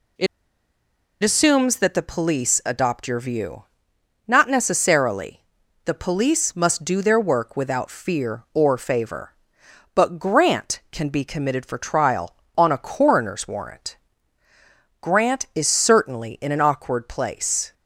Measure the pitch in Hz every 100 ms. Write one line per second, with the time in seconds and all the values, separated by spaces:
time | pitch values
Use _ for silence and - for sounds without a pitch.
0 | _ - 185 _ _ _ _ _ _ _
1 | _ _ 208 - 311 277 254 - 185 180
2 | 160 - 165 147 123 - 117 123 127 120
3 | - 123 127 117 90 - _ _ _ _
4 | _ _ - 254 240 262 - 175 - 156
5 | 127 98 85 - _ _ _ _ - 160
6 | - 180 262 320 - 175 170 - 147 185
7 | 202 226 196 123 113 - 135 127 - -
8 | - 160 120 110 _ 156 147 127 - 123
9 | 110 80 - _ _ _ _ - _ -
10 | 180 170 190 240 349 139 - - _ -
11 | 147 143 131 - 139 131 123 131 - 160
12 | 143 107 87 _ _ - 165 139 - -
13 | 294 196 110 - - 101 - - - -
14 | _ _ _ _ _ _ _ _ _ _
15 | 165 196 233 262 - 160 147 - - 226
16 | - 120 113 - 139 147 147 139 - 123
17 | 117 - 120 - - - - _